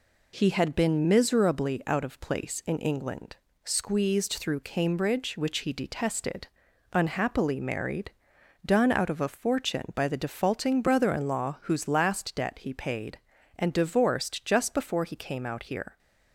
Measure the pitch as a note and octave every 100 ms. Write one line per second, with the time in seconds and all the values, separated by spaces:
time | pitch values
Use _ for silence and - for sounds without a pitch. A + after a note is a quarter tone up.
0 | _ _ _ - G3 F#3+ E3 D3 E3 D#3
1 | D#3 G#3+ A#3+ A#3 F#3+ C#3 C#3 B2+ - D3
2 | C3 - - - - - - D#3+ D3+ C#3+
3 | C3 - - - _ _ - - - G3+
4 | G3 G3 G3 - - C#3+ - - E3+ F3
5 | G3 B3+ B3+ - D3+ - D#3 C3+ C3 -
6 | A3+ - - - - _ _ _ _ F3+
7 | E3 F3+ A#3 - D3+ C3+ B2+ A2+ B2+ D3+
8 | - _ _ _ _ _ - G3+ B3 -
9 | F3+ D#3 C#3 - A#3 C4 - - - -
10 | C#3 C#3 C#3+ - F#3 A3+ C4 C4 B3+ C4
11 | A3+ C#3+ C#3 C3 C3 D3+ - D3+ - D3+
12 | F3 G3 - - B2 - C3+ C3 C#3 A#2
13 | G#2+ - _ _ _ - F3 E3+ E3 A#3+
14 | A3+ B2+ - - - G#3+ - - - E3+
15 | E3 E3 - C3 B2 A#2 - - - _
16 | _ _ _